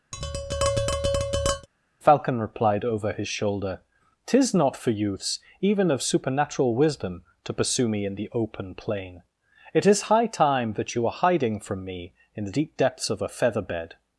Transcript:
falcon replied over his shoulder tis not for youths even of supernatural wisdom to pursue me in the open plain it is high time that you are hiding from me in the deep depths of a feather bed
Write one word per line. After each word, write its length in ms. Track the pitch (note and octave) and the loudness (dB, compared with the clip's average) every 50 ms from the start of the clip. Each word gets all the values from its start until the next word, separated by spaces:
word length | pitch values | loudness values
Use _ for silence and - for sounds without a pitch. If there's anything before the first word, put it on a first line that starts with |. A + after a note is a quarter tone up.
| _ _ - - - - - - - - - - - - - - - - - - - C#5 C#5 C#5 - - - - - - - - - _ _ _ _ _ _ _ | _ _ -12 -10 -10 -8 -8 -8 -6 -6 -2 0 2 2 2 2 0 0 -2 0 0 0 0 0 0 -2 -2 0 0 -2 -2 -4 -8 _ _ _ _ _ _ _
falcon 380 | - D3+ D3 C#3 - - C3 A#2 | 6 6 6 6 4 -2 -2 -2
replied 440 | A2 G2 _ - A#2 G#2+ G#2 G#2 - | -2 -4 _ 0 2 2 2 2 0
over 280 | - A2+ G#2 G#2+ G#2 | -2 -2 -2 -2 -4
his 160 | - - G#2 | -4 -4 -6
shoulder 520 | - - - A2+ G#2 G2+ G2 G2 F#2+ F2+ - _ _ _ _ _ _ _ _ _ | -6 -4 -2 -2 -2 -2 -2 -4 -6 -6 -8 _ _ _ _ _ _ _ _ _
tis 300 | - - C4 C#4 - - | 2 4 4 4 4 4
not 200 | F3 D3 C3 - | 4 4 2 2
for 140 | - - C3 | 0 -2 -2
youths 480 | A2 G#2 G#2 G#2 G2 - - - - - _ - _ _ | 0 2 0 -2 -2 -4 -6 -8 -8 -8 _ -20 _ _
even 320 | - G3 G#3+ G3 G3 E3+ | 0 2 2 4 2 2
of 100 | C#3 A#2+ | 2 0
supernatural 720 | - - - E3 - C3+ C3 C#3+ D3 - - - C#3 B2 A2+ | 0 0 -2 0 0 0 0 0 -2 -2 0 0 2 2 4
wisdom 480 | A#2+ D3+ D#3+ C#3 - - F#2+ F2+ F2 _ _ _ _ _ | 4 2 2 2 -2 -6 -8 -8 -10 _ _ _ _ _
to 100 | - A2+ | -8 -4
pursue 340 | - A2 - - - B2 | -2 -2 0 2 0 0
me 180 | A2 G#2+ G#2 G2+ | 0 0 -2 -2
in 100 | G2 G2 | -4 -4
the 120 | G#2 G#2+ - | -6 -8 -4
open 420 | - A#2+ A2+ G#2 - - G2 F#2 F2+ | -2 -4 -4 -4 -6 -12 -12 -12 -12
plain 480 | - - - G#2+ G2 F#2 F#2 F2+ F2 _ _ _ _ _ _ _ _ - - | -10 -6 -6 -6 -6 -6 -10 -16 -20 _ _ _ _ _ _ _ _ -20 0
it 140 | - E3 D#3 | 0 4 4
is 160 | G3 G3+ - | 6 4 4
high 240 | - - G#3 A3+ A#3+ | 4 4 4 4 4
time 480 | A3+ - - D#3+ C#3+ C#3 B2+ A#2+ A2 G2+ | 2 2 2 2 4 4 2 0 -2 -2
that 220 | - A2 - - | -4 -6 -4 -2
you 100 | A#2+ A#2 | 0 0
are 60 | A2 | -2
hiding 480 | - - - F3+ F3+ D#3+ C3+ A2+ G#2+ F#2+ | 0 2 2 2 4 2 2 0 -2 -4
from 240 | - - G#2+ F#2+ F#2 | -6 -6 -8 -6 -6
me 280 | F#2+ F#2 F2+ F2 F2 _ _ _ _ _ | -10 -10 -10 -12 -14 _ _ _ _ _
in 100 | A2+ G#2 | -6 -6
the 80 | G2 | -2
deep 240 | F#2+ C3+ D#3 D#3 _ - | 0 -2 -2 -2 _ 0
depths 320 | C3+ B2+ - - - - | 0 0 0 -4 -6 -4
of 100 | A2 F#2+ | -2 -2
a 80 | G2+ F2+ | -4 -6
feather 320 | - - C3+ A#2+ G#2+ A2+ | -2 0 0 0 0 0
bed 360 | F2+ - F2 E2+ E2 E2+ - _ _ _ _ | -4 -4 -6 -6 -6 -10 -14 _ _ _ _